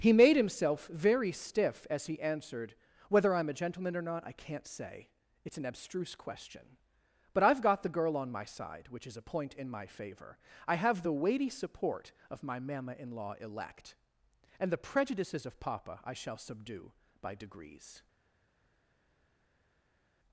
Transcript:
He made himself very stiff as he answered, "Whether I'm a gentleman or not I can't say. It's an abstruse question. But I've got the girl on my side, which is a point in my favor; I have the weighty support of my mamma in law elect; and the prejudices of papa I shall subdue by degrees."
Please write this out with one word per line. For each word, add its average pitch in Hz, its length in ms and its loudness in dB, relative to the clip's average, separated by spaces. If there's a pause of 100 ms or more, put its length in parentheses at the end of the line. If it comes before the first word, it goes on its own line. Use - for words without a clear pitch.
He 226 120 10
made 247 220 12
himself 175 520 2
very 202 440 2
stiff - 560 -2
as 147 200 -4
he 156 120 -4
answered, 143 540 -4 (360)
"Whether 196 260 8
I'm 165 140 2
a 139 100 -6
gentleman 175 360 -4
or 175 60 -2
not 170 240 -4
I - 60 -10
can't - 340 -10
say. - 460 -12 (320)
It's - 160 -10
an 143 60 -6
abstruse - 500 -8
question. - 640 -14 (540)
But 190 100 6
I've 254 180 8
got 202 220 4
the 165 120 -4
girl 160 220 2
on 131 140 -2
my 104 120 -4
side, 80 440 -12
which 123 180 -12
is 120 100 -12
a 113 60 -10
point 143 320 -4
in 131 160 -8
my 104 160 -6
favor; - 540 -12 (280)
I 170 60 2
have 185 300 2
the 170 100 2
weighty 233 380 2
support - 640 -6 (180)
of 131 100 -10
my 127 180 -6
mamma 131 340 -8
in 123 180 -12
law 104 220 -6
elect; - 600 -12 (640)
and 185 120 0
the 165 140 -4
prejudices 220 600 -2
of 123 140 -12
papa 101 440 -8
I 131 100 -8
shall 113 260 -8
subdue 107 540 -12 (280)
by 101 140 -8
degrees." 95 680 -16 (2250)